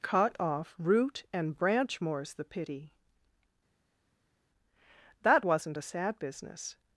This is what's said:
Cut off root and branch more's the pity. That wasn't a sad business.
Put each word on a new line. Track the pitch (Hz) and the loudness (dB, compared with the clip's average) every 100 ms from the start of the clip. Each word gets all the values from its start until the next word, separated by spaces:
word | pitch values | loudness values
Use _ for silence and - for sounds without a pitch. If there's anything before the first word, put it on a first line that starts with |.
Cut | - 190 220 - | 2 2 2 0
off | 170 147 160 - | -2 -2 -6 -6
root | 165 220 262 - - | 2 4 2 -4 -8
and | 185 156 | -4 -4
branch | 147 180 233 269 - | 0 2 2 0 -2
more's | 160 147 143 | -4 -4 -6
the | - | -10
pity. | 147 196 156 139 151 _ _ _ _ _ _ _ _ _ _ _ _ _ _ _ _ _ _ _ _ - - _ | -10 -8 -8 -10 -12 _ _ _ _ _ _ _ _ _ _ _ _ _ _ _ _ _ _ _ _ -20 -20 _
That | 214 294 | 4 6
wasn't | 185 156 165 | 6 2 0
a | 147 | -8
sad | - 175 190 226 | -6 -4 -4 -4
business. | 139 135 - - - - _ | -8 -8 -14 -14 -14 -16 _